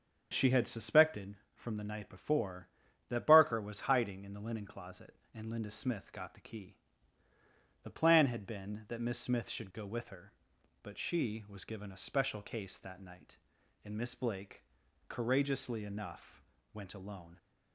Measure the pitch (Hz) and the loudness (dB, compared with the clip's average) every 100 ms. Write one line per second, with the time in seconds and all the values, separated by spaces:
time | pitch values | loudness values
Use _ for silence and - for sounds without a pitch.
0 | _ _ _ - 131 127 - 117 - 156 | _ _ _ 2 4 4 2 -4 6 8
1 | 156 - 98 101 _ _ 120 104 104 107 | 8 2 -10 -12 _ _ -6 -4 -4 -6
2 | 101 - - 151 98 90 90 _ _ _ | -10 -12 0 2 2 -6 -14 _ _ _
3 | _ 120 104 160 151 113 104 104 - 131 | _ -2 10 10 10 2 -2 -6 2 2
4 | 104 95 98 101 110 113 98 98 92 92 | 2 -4 -8 -8 -4 -4 -6 -10 -10 -12
5 | 104 _ _ 110 110 117 104 - 131 104 | -16 _ _ -10 -6 -4 -4 -4 -2 -4
6 | - - 92 - - 110 90 - _ _ | -6 -10 -10 -12 -12 -12 -12 -20 _ _
7 | _ _ _ _ _ _ _ _ 110 - | _ _ _ _ _ _ _ _ -16 2
8 | 165 165 139 117 98 101 98 107 107 117 | 6 6 6 0 -6 -8 -6 -8 -6 -4
9 | 117 120 - 123 - - 95 110 101 117 | -2 -2 0 -2 -2 -8 -8 -8 -6 -6
10 | - 90 101 _ _ _ _ _ 107 104 | -6 -16 -18 _ _ _ _ _ -12 -8
11 | - 170 120 110 104 101 - 110 101 92 | -4 -2 -2 -4 -10 -12 -8 -8 -8 -8
12 | - 143 131 - - 117 98 - 95 92 | -2 0 0 -4 -6 -6 -6 -10 -12 -12
13 | 92 90 76 - _ _ _ _ 104 107 | -14 -14 -18 -20 _ _ _ _ -8 -4
14 | 117 - 123 98 101 - _ _ _ _ | -4 -2 -2 -2 -10 -18 _ _ _ _
15 | _ - 117 135 139 131 - 113 104 101 | _ -4 2 2 2 0 -2 -4 -4 -6
16 | 92 - - - _ _ _ 110 95 101 | -6 -10 -18 -20 _ _ _ -10 -8 -8
17 | 98 98 85 87 _ _ _ | -8 -10 -12 -20 _ _ _